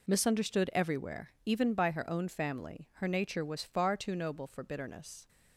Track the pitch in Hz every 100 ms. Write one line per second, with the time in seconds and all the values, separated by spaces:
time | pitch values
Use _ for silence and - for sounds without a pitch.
0 | - 196 233 220 214 202 185 - 170 143
1 | - - - _ - 220 247 196 175 156
2 | - 170 180 - 147 127 80 - 156 -
3 | 185 180 196 175 151 156 - - 185 202
4 | - 180 165 135 135 - - 143 127 78
5 | - - - _ _